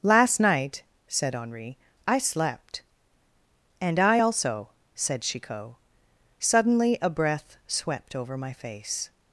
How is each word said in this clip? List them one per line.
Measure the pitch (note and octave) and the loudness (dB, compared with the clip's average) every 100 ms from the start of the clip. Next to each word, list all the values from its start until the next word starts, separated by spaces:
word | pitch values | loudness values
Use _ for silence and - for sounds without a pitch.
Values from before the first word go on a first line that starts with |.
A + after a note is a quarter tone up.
"Last | G3 A3 B3 - | 6 6 6 4
night," | G#3+ D3 C#3 - _ _ _ | 2 2 -2 -10 _ _ _
said | - C#3 | -4 -2
Henri, | B2+ A#2 A#2 A2+ C3+ _ _ - | -4 -10 -12 -14 -16 _ _ -2
"I | C4 | 0
slept" | - D#3+ D#3+ A#2 _ - _ _ _ _ _ _ _ _ _ _ | 0 0 -2 -4 _ -16 _ _ _ _ _ _ _ _ _ _
"And | F3+ E3 | -2 4
I | G3 A#3 | 4 6
also," | A3+ A3+ C3 G#2+ G2+ _ _ | 2 0 -2 -4 -10 _ _
said | - - C3 | -8 -4 -4
Chicot. | - B2 - G#2+ A2 A#2+ _ _ _ _ _ _ | -6 -8 -10 -12 -12 -18 _ _ _ _ _ _
"Suddenly | - A3+ A3+ A#3+ A#3 A#3+ | 2 4 4 2 2 0
a | F3+ | -2
breath | D#3+ D#3 D3+ - - - | 0 0 -2 -8 -20 -8
swept | - - C#3+ _ | -6 -4 -6 _
over | C3 B2 C3+ | -10 -8 -8
my | C3 | -10
face." | C3 A#2+ G#2 G#2 - - _ _ | -10 -12 -12 -10 -10 -10 _ _